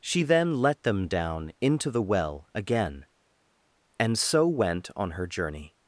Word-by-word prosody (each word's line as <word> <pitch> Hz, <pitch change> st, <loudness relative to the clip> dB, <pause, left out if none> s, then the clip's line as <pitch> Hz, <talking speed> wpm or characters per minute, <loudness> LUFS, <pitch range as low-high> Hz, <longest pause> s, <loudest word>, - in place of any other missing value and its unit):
She 175 Hz, -, +1 dB
then 165 Hz, 0 st, +4 dB
let 140 Hz, +3 st, +2 dB
them 100 Hz, -6 st, 0 dB
down 80 Hz, -3 st, -4 dB
into 145 Hz, +3 st, +2 dB
the 120 Hz, -2 st, 0 dB
well 85 Hz, -7 st, -2 dB
again, 100 Hz, -, -2 dB, 0.9 s
and 115 Hz, 0 st, +2 dB
so 155 Hz, +8 st, +4 dB
went 90 Hz, -, 0 dB
on 100 Hz, -2 st, -4 dB
her 90 Hz, +2 st, -6 dB
journey. 75 Hz, -3 st, -6 dB
100 Hz, 155 wpm, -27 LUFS, 85-140 Hz, 0.9 s, then